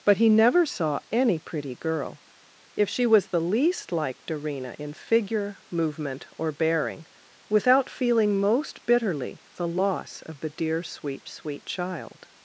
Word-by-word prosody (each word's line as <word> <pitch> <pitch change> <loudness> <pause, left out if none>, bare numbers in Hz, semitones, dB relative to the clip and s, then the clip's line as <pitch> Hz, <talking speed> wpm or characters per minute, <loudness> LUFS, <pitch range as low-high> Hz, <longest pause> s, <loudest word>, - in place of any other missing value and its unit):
But 205 -1 +6
he 225 0 +6
never 235 +11 +6
saw 155 - -1
any 230 -6 +3
pretty 145 -5 -7
girl, 160 +1 -4 0.5
if 210 -1 +2
she 250 - +1
was 220 -4 +6
the 170 - 0
least 240 - +1
like 155 -7 -3
Dorina 145 -5 -5
in 150 0 -7
figure, 205 +1 0
movement, 155 -5 -3
or 160 -1 -1
bearing, 160 +1 -1 0.4
without 250 +5 +5
feeling 225 -5 +2
most 220 +9 0
bitterly 215 - +1
the 175 - -2
loss 185 +2 -2
of 160 -3 -12
the 155 - -4
dear 160 +2 -2
sweet 145 -5 -8
sweet 145 -2 -9
child. 180 -2 -6
175 Hz, 150 wpm, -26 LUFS, 155-220 Hz, 0.5 s, But